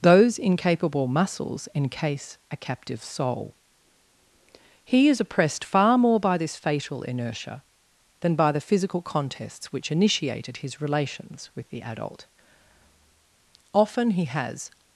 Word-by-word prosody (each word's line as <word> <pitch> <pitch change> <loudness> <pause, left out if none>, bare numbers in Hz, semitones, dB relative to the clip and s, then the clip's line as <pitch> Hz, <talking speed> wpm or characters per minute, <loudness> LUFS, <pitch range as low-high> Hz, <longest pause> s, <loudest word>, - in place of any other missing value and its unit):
Those 205 +7 +8
incapable 170 -7 +1
muscles 165 +10 -2
encase 140 +1 -4
a - - -9
captive - - -9
soul. - - -5 1.3
He 260 +3 +6
is 285 -4 +4
oppressed 160 -8 0
far 210 +6 +5
more 235 -2 +5
by 190 -3 +2
this 160 -3 -4
fatal 145 -3 -4
inertia 120 -3 -7 0.6
than 170 -2 +1
by 155 -2 +4
the 150 0 -2
physical 195 0 0
contests 145 -6 -6
which 135 +3 -6
initiated 150 - +1
his 140 +2 -10
relations 145 -2 -4
with - - -12
the - - -11
adult. - - -10 1.5
Often 215 +4 +3
he 180 -3 0
has 140 - -6
165 Hz, 125 wpm, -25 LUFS, 145-200 Hz, 1.5 s, Those